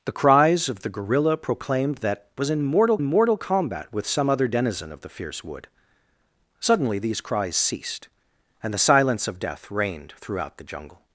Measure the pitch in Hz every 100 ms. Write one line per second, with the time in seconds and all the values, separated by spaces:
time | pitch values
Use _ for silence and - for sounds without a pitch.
0 | - - 139 139 156 175 165 107 110 101
1 | 101 135 156 156 - 120 - 131 139 139
2 | 107 101 _ - 139 151 143 160 233 214
3 | 139 175 226 220 - 190 147 82 - 104
4 | - - 139 135 127 120 123 90 78 73
5 | 82 - 82 - 87 69 - _ _ _
6 | _ _ _ _ _ _ - 226 127 101
7 | 110 107 - 110 95 82 - 92 - -
8 | - _ _ _ _ _ 110 104 - 139
9 | 135 110 - 92 92 73 - 101 101 80
10 | 71 - - 95 73 - 73 76 73 76
11 | _